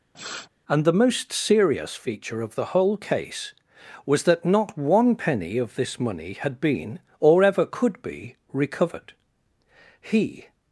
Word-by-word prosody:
And 145 +1 +2
the 170 - +5
most 240 +6 +2
serious 210 -1 +2
feature 115 0 -7
of 110 0 -9
the - - -3
whole 190 +3 +2
case 420 - -5 0.5
was 145 +1 +1
that 170 -1 +3
not 200 +2 +1
one 200 +12 +4
penny 115 - -3
of 120 -6 -4
this 130 0 -4
money 95 -7 -5
had 130 +4 -6
been, 155 +2 -2 0.2
or 165 +5 +7
ever 195 -2 +4
could 245 -1 -3
be, 120 +4 -12 0.2
recovered. 145 +5 -3 0.9
He 220 0 -2
165 Hz, 140 wpm, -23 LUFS, 125-200 Hz, 0.9 s, or